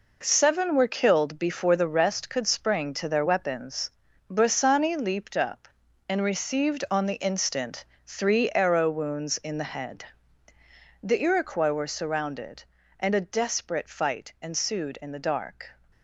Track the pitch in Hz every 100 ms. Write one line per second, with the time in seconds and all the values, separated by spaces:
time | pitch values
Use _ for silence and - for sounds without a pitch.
0 | _ _ - - 285 311 359 285 247 -
1 | 233 160 147 151 170 - 180 175 170 160
2 | 175 - - 254 220 - 214 190 143 135
3 | 160 151 156 185 151 127 127 - - _
4 | _ _ _ 190 233 - 262 277 311 330
5 | 208 196 - 170 123 - - _ _ _
6 | - 196 202 196 - 269 294 294 - 196
7 | 196 202 196 190 - 139 120 - - _
8 | - - 196 220 240 - 185 170 160 156
9 | 147 147 147 - 156 151 147 139 123 98
10 | - _ _ _ _ _ _ - - _
11 | 196 240 320 370 - 175 156 151 147 -
12 | 160 156 151 131 113 - - _ _ _
13 | 196 202 175 220 233 - - 165 - -
14 | 151 120 - _ 165 165 - 208 147 -
15 | 147 143 160 139 76 _ - _ _ _